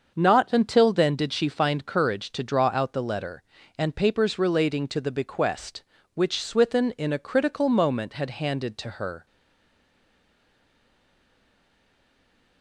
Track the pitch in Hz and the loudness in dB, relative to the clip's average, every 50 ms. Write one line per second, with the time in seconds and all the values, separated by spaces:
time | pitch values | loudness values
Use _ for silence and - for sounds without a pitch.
0 | _ _ _ 165 170 180 208 254 - - - 233 220 - - 240 226 226 196 180 | _ _ _ 2 4 6 6 6 4 4 2 2 2 4 6 6 6 6 6 4
1 | 160 147 147 131 151 139 - - 165 147 - - 151 147 147 147 - - - 180 | 4 2 2 0 -2 -4 -2 -2 -2 -2 0 0 0 0 0 -2 -6 -4 -2 0
2 | 156 123 101 101 - - - - 131 117 143 131 127 127 117 131 135 127 - 135 | 0 0 0 -4 -8 -10 -8 -8 -6 -2 0 2 2 2 2 0 -2 -2 -2 -6
3 | 123 117 107 98 90 87 87 73 _ _ _ - - _ _ - 156 156 - - | -4 -2 -4 -4 -6 -8 -12 -14 _ _ _ -20 -20 _ _ -4 -4 -4 -2 0
4 | 190 214 220 - 220 202 - - 185 180 170 160 156 151 143 143 143 139 - 151 | 0 0 2 2 -2 -2 0 0 0 2 2 2 2 2 0 -2 -4 -4 -4 -4
5 | 131 143 127 139 131 - - - 156 110 78 - - - _ - _ _ _ _ | -4 -4 -4 -4 -6 -6 -2 -2 -2 -2 -2 -6 -12 -16 _ -18 _ _ _ _
6 | _ _ _ 160 180 180 - - - - - 226 233 233 - 247 247 247 - - | _ _ _ -2 -2 -2 -2 -8 -8 -2 2 2 2 4 2 0 0 -2 -4 -4
7 | 151 147 147 143 _ - - 262 262 294 - - 285 277 247 208 170 147 131 117 | -4 -4 -4 -4 _ 0 0 0 0 0 -2 0 0 2 4 4 2 2 0 -2
8 | 110 - - 151 143 131 120 - 156 147 139 135 127 120 107 - - 117 101 - | -6 -8 -6 -6 -6 -6 -6 -6 -4 -4 -4 -4 -4 -6 -8 -8 -12 -12 -10 -8
9 | 107 92 85 82 _ _ _ _ _ _ _ _ _ _ _ _ _ _ _ _ | -8 -8 -8 -10 _ _ _ _ _ _ _ _ _ _ _ _ _ _ _ _
10 | _ _ _ _ _ _ _ _ _ _ _ _ _ _ _ _ _ _ _ _ | _ _ _ _ _ _ _ _ _ _ _ _ _ _ _ _ _ _ _ _
11 | _ _ _ _ _ _ _ _ _ _ _ _ _ _ _ _ _ _ _ _ | _ _ _ _ _ _ _ _ _ _ _ _ _ _ _ _ _ _ _ _
12 | _ _ _ _ _ _ _ _ _ _ _ _ | _ _ _ _ _ _ _ _ _ _ _ _